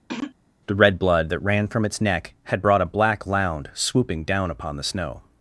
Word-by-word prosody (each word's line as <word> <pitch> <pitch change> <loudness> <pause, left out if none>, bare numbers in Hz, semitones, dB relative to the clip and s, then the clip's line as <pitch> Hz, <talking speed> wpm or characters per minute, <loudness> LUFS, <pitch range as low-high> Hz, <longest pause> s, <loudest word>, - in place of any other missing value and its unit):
The 100 - -3
red 100 -3 +7
blood 85 -3 +2
that 85 - -3
ran 105 +1 +1
from 110 +2 -2
its 105 +1 -3
neck 100 -6 -1
had - - -3
brought 100 -2 +5
a 90 +2 -4
black 110 -2 +2
lound 95 -7 -2
swooping 105 -11 -1
down 95 -3 -1
upon 75 - -9
the 70 - -10
snow. - - -4
95 Hz, 200 wpm, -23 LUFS, 85-105 Hz, -, red